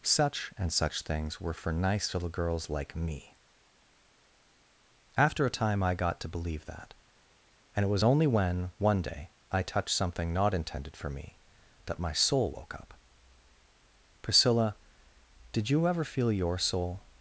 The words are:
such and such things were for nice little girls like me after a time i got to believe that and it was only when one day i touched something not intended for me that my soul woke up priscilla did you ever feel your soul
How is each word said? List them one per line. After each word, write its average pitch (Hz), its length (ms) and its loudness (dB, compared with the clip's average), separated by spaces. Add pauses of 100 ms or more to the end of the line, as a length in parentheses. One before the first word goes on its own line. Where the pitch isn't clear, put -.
such - 540 0
and 87 160 -2
such - 280 0
things 78 380 -4
were 85 140 -4
for - 180 -4
nice 95 420 0
little 87 160 -2
girls 85 400 -2
like 73 260 -6
me 82 400 -6 (1800)
after 147 280 4
a 123 100 0
time 104 280 2
i 92 100 4
got 87 280 0
to - 60 -6
believe 82 380 -4
that - 300 -14 (800)
and 104 100 4
it 98 40 2
was 101 140 4
only 143 240 6
when 92 520 2
one 101 240 4
day - 280 -8 (220)
i 95 100 0
touched - 320 -2
something 87 380 -2
not 98 220 2
intended 71 420 -6
for - 140 -8
me - 280 -10 (480)
that - 140 -6
my 85 120 -2
soul 98 420 0
woke - 200 -14
up - 200 -16 (1300)
priscilla 113 560 2 (760)
did 110 180 0
you 160 160 4
ever 175 180 0
feel 120 280 0
your 90 260 0
soul 90 420 -2 (200)